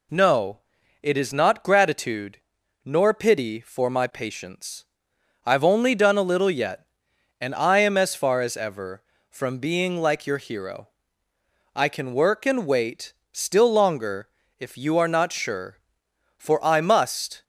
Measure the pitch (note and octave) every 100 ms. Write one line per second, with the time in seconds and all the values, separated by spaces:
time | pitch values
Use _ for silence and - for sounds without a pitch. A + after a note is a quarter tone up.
0 | _ D#3+ F#3+ C3 G2 G#2 _ _ _ _
1 | D3 C#3 B2+ C#3 E3+ A3+ - G3+ F#3 D3
2 | - A2 G2+ - _ _ _ _ C3 D#3
3 | G#3 G#3+ A3 F#3 A#2 A2 - - B2 B2+
4 | B2+ - A2 - F#2 F#2+ - - _ _
5 | _ _ _ _ - C3+ D#3 G#3+ B3+ G#3+
6 | G#3 G3+ F#3 F3+ G3 C#3+ G2+ F#2+ _ _
7 | _ _ _ _ B2 - D#3+ G3 G#3 F#3+
8 | F#3 - C3+ B2+ B2 - A2 G2 F#2 F#2+
9 | _ _ _ - C3 C3 C#3+ F3 F3+ F3
10 | D#3+ D3+ - C#3 - G#2+ F#2 F#2 G2+ _
11 | _ _ _ _ _ _ _ - D3 -
12 | C3 B2 E3+ G#3+ C4+ B3+ D#3+ B2+ A#2 -
13 | - _ _ - - F#3+ A#3+ G#3+ G3 D3
14 | G#2+ G2 - _ _ _ B2+ - C#3+ E3
15 | E3 E3 F3 - - G2 F#2 _ _ _
16 | _ _ _ _ - D3+ D#3 D#3 E3+ G#3+
17 | B2+ - - -